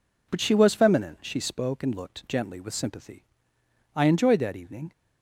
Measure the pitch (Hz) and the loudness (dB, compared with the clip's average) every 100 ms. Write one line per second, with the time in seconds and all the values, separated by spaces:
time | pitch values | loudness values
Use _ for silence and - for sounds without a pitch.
0 | _ _ _ 180 - 214 214 - 220 160 | _ _ _ -6 0 4 4 6 4 4
1 | 90 76 - 131 - - 127 135 135 101 | 0 -14 -10 -8 -6 -6 -6 -4 -6 -6
2 | 90 - - 127 101 92 98 - 113 - | -10 -16 -6 -6 -6 -12 -12 -8 -8 -8
3 | - - _ _ _ _ _ _ _ 156 | -20 -20 _ _ _ _ _ _ _ 2
4 | 151 170 254 208 110 92 87 110 165 _ | 2 4 4 2 -2 -6 -14 -14 -14 _
5 | _ _ | _ _